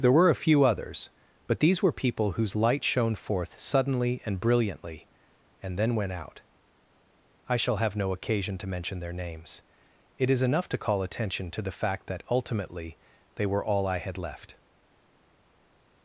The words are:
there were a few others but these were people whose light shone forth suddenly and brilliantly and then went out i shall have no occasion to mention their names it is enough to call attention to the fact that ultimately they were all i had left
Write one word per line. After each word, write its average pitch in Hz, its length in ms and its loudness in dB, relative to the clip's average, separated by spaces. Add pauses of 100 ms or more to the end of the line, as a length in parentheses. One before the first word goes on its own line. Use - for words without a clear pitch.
there 131 180 6
were 180 120 6
a - 140 -2
few 147 180 8
others - 480 0 (340)
but 113 140 0
these 175 240 4
were 180 80 4
people 113 400 0
whose 107 240 0
light 117 280 2
shone 113 300 2
forth - 480 -4
suddenly 127 640 0
and 98 160 -2
brilliantly 101 680 0 (540)
and 92 160 -4
then 117 160 2
went 98 200 -2
out - 260 -10 (1080)
i 123 80 2
shall 117 180 0
have 104 220 0
no 95 160 0
occasion 98 460 -2
to 98 80 -8
mention 90 320 -6
their 85 120 -6
names 85 500 -8 (540)
it 127 140 0
is 127 120 4
enough 135 280 0
to - 80 -2
call 101 240 0
attention 95 480 -4
to 107 120 -6
the - 160 -4
fact 95 280 -4
that 90 240 -6
ultimately 90 680 -2 (380)
they 107 100 -2
were 98 180 0
all 101 220 0
i 92 120 0
had 90 180 -6
left 82 400 -10 (1500)